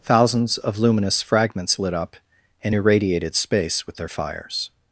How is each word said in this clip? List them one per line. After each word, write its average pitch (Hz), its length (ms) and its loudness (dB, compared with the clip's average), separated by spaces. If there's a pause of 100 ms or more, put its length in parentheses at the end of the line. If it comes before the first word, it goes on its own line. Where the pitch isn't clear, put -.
Thousands 117 540 2
of 107 220 -4
luminous 107 420 2
fragments 110 560 0
lit 92 160 -4
up 82 220 -6 (480)
and 107 120 0
irradiated 98 640 2
space - 500 -2
with - 120 -14
their 82 120 -8
fires. - 640 -8 (220)